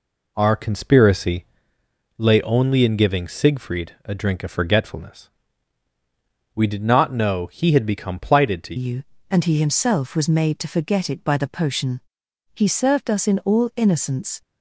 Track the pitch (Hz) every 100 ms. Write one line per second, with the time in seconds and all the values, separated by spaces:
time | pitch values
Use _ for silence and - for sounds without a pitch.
0 | _ _ _ - 107 110 - 101 - 135
1 | 107 95 95 87 _ _ _ _ _ _
2 | _ - 110 110 - 117 131 135 120 107
3 | 104 92 87 - 151 139 - 87 85 _
4 | - 98 101 92 92 - 87 104 - 87
5 | - - _ _ _ _ _ _ _ _
6 | _ _ _ _ _ 110 107 101 110 123
7 | 156 127 107 92 87 - 170 147 107 101
8 | 95 90 - 143 131 87 - 165 127 123
9 | - - _ 185 170 151 151 - 247 180
10 | 131 160 151 160 160 151 156 175 151 202
11 | 175 135 - 143 139 - 156 - 131 123
12 | _ _ _ _ _ - 208 - 254 277
13 | - 208 - 196 - 220 240 - 220 165
14 | - 131 - - _ _